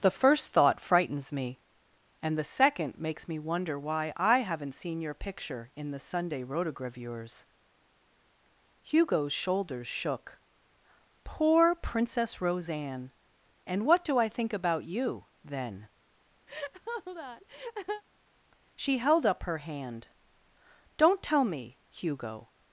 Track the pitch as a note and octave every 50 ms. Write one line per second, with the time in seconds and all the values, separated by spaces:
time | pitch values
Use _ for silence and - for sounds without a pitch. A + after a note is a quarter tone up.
0 | - F#3+ - - - C4+ D4+ C#4 - - - F3 C#3+ C#3 - - - - F#3 F3
1 | F3+ - C#3+ C#3+ C3+ - D3 C#3 C3 B2 B2+ _ _ _ _ _ _ _ _ _
2 | _ _ _ _ - D#3 D#3+ D#3 D3+ - - - C4 C#4+ C#4+ - D#3+ B2+ - -
3 | D#3+ D#3+ D3+ - - - D#3+ D3+ D3+ D#3 E3 F3 F#3 E3+ C#3+ C#3+ C#3+ D3+ D#3 D#3+
4 | D#3 D#3 - - F3+ G#3 A#3+ C4 A#3 F#3+ F3 D3+ D3 C#3+ - - - F3 E3 E3
5 | D#3+ D3+ D3 _ - G3+ F#3 - - - C#3 A#2 A#2 B2 _ C#3+ D3+ D3 C#3 C3+
6 | - - - F3 F3 F3 D#3 C3 B2 B2+ C#3 E3 F3+ E3 C3+ - C3 B2 B2 B2+
7 | A#2+ A#2+ A#2+ A#2 A2+ A#2 - - - _ _ _ _ _ _ _ _ _ _ _
8 | _ _ _ _ _ _ _ _ _ _ _ _ _ _ _ _ _ - - D#4+
9 | E4+ E4 F#3+ D#3 D3 C#3+ - - - F#3 F#3 G3 G3 E3+ C3+ B2 A#2+ - - -
10 | - D#3 C3+ - _ - - _ _ _ _ _ _ _ _ _ _ _ _ _
11 | _ _ _ _ _ - - - D#4 D#4 D#4+ E4 E4 E4+ F4 - - - - A3+
12 | A#3+ - - A#3+ A#3 A3 - - F3+ F3 F3+ F3+ E3+ E3 D#3 D3+ D3 C#3 C3 B2+
13 | B2+ C3 _ _ _ _ _ _ _ _ _ _ _ - F3+ G3 G#3+ C4+ E4 F4+
14 | - - C#4 B3 A3+ G#3+ - - A#3 A3 - F#3 F3 F3 E3 D#3 G#2+ C#3+ F3 A3+
15 | C4+ A3+ C3 G2+ - _ _ _ - D3 C#3+ C3+ B2+ A#2 G2 G2 G#2+ - _ _
16 | _ _ _ _ _ _ _ _ _ - - D#5 C#5+ C#5 _ - _ A#4 A#4+ A#4
17 | - F4+ F4+ F4 D4 B3+ A#3 A#3 G4 _ - D5+ C5+ A#4+ - G#4+ F4+ - G#4+ G#4
18 | _ _ _ _ _ _ _ _ _ _ _ _ _ _ _ - - C#4 C4+ B3
19 | A#3 C#4 D#4 E4 C4 G#3+ F3 - - F3+ E3 D#3 C#3+ E3 D3+ C#3+ C3+ B2 A#2 A2+
20 | - _ _ _ _ _ _ _ _ _ _ _ _ - - _ _ _ _ -
21 | D4+ E4+ G4 F#4 - - D#4 D4 C4 G#3+ E3 C3+ A#2+ A2 - _ _ _ - -
22 | - E3 D3 C3+ B2 A2 A2 A2 A2+ _ _ _ _ _